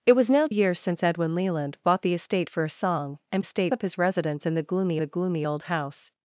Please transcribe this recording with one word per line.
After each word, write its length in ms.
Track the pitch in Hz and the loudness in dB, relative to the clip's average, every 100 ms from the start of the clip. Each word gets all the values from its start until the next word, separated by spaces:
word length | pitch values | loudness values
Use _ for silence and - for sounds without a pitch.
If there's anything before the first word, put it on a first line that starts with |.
It 100 | - | 6
was 180 | 247 233 | 6 6
now 180 | 277 302 | 4 4
years 300 | 208 196 175 | 2 2 0
since 240 | - 170 | -2 0
Edwin 320 | 175 170 165 | 0 0 -2
Leland 420 | 170 185 160 143 - | 0 -2 -2 -4 -2
bought 200 | 175 180 | 0 2
the 120 | 180 | 0
estate 340 | 175 - 190 160 | -2 -2 -4 -2
for 160 | - | -4
a 60 | 156 | -4
song 480 | - 190 165 143 143 _ | -2 -2 -2 -4 -12 _
and 120 | 196 | -4
estate 340 | 202 - 180 | -2 -2 0
up 80 | 247 | 0
his 160 | 190 - | -4 0
residence 480 | 180 185 160 147 165 | 0 0 -2 -2 -2
in 80 | |
the 100 | 160 | -2
gloomy 380 | 151 180 190 160 | -2 -2 0 -2
the 100 | 156 | -2
gloomy 400 | 175 185 170 151 | -2 -2 -2 -2
old 180 | 151 | -4
house. 480 | - 165 143 - - _ | -4 -4 -4 -10 -18 _